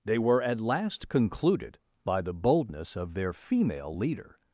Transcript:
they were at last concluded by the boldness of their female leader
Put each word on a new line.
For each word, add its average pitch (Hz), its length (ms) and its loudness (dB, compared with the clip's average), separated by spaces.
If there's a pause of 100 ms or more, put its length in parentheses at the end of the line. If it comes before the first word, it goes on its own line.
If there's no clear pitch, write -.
they 110 140 0
were 120 240 4
at 120 180 -2
last 143 500 -2
concluded 127 680 0 (260)
by 95 180 0
the 90 120 -4
boldness 95 640 0
of 90 180 -4
their 92 200 -2
female 80 640 -2
leader 127 440 -4 (140)